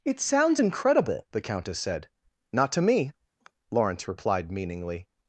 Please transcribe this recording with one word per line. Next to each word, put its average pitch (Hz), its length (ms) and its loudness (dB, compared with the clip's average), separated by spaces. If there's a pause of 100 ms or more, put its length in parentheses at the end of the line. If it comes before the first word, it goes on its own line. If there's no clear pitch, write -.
"It 269 160 -2
sounds 302 400 2
incredible," 214 760 2
the 110 80 -2
Countess 95 360 -6
said. 80 300 -6 (460)
"Not 131 180 2
to 170 100 0
me," 180 300 2 (600)
Lawrence 104 380 0
replied 90 420 -2
meaningly. 87 560 -6 (220)